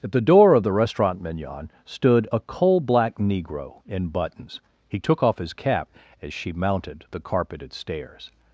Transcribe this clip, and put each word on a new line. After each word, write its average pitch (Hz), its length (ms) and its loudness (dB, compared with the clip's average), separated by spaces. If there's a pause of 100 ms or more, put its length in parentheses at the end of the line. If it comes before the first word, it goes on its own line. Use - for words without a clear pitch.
At 104 100 -8
the 127 80 2
door 180 340 8
of 113 80 4
the 101 80 0
Restaurant 98 500 0
Mignon 78 480 -10 (160)
stood 120 460 2
a 113 80 0
coal 185 400 0
black 120 400 0
negro 80 720 -4
in 92 220 -4
buttons. - 500 -6 (300)
He 101 100 -6
took - 240 0
off 117 140 2
his 87 160 -8
cap 98 360 -4 (320)
as 76 120 -12
she - 180 -8
mounted 85 600 -4
the 90 100 -10
carpeted - 500 -6
stairs. - 600 -12 (220)